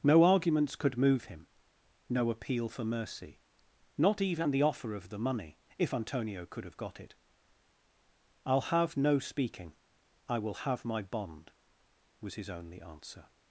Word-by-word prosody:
No 155 +3 +10
arguments 165 -6 +5
could 140 -4 0
move 135 -1 +4
him, 80 -3 -15 0.6
no 120 -1 +2
appeal 115 +1 -2
for 115 +2 -7
mercy 115 0 -5 0.6
not 200 +5 +5
even 170 -5 +1
the 140 0 +3
offer 130 -7 0
of 90 -3 -10
the 105 -1 -8
money, 110 -11 -3 0.2
if - - +1
Antonio 110 -6 -3
could - - -9
have - - -13
got - - -9
it. - - -15 1.3
"I'll 130 +4 +2
have 170 -1 +3
no 145 0 +5
speaking; 115 - -4 0.5
I 120 - 0
will 110 -2 -4
have 130 -3 -1
my 115 -2 -2
bond," 90 -6 -8 0.7
was - - -9
his - - -8
only 85 +1 -10
answer. 80 -2 -14
120 Hz, 155 wpm, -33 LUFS, 105-145 Hz, 1.3 s, No